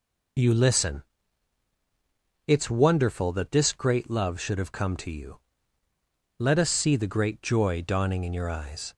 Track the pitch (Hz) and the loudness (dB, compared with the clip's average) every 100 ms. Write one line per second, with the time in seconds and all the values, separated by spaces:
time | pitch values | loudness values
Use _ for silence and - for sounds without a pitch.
0 | _ _ _ - 120 113 127 - 87 69 | _ _ _ 2 4 6 4 2 -2 -6
1 | - _ _ _ _ _ _ _ _ _ | -12 _ _ _ _ _ _ _ _ _
2 | _ _ _ _ - 147 - 117 151 165 | _ _ _ _ 0 0 2 2 4 4
3 | 123 - 90 92 90 143 147 - 127 123 | 2 0 -2 -2 0 2 0 -2 0 0
4 | - 113 92 87 - 95 92 - 98 90 | -2 -2 -2 -4 -4 -4 -4 -4 -4 -4
5 | - 76 69 - _ _ _ _ _ _ | -8 -10 -12 -18 _ _ _ _ _ _
6 | _ _ _ _ 123 160 160 - 156 135 | _ _ _ _ 0 2 2 0 0 0
7 | 104 107 104 - - 117 101 85 85 95 | 0 0 -2 -4 -2 0 2 0 -2 0
8 | 95 92 87 87 87 80 73 73 - | 0 -2 -4 -4 -4 -6 -8 -12 -12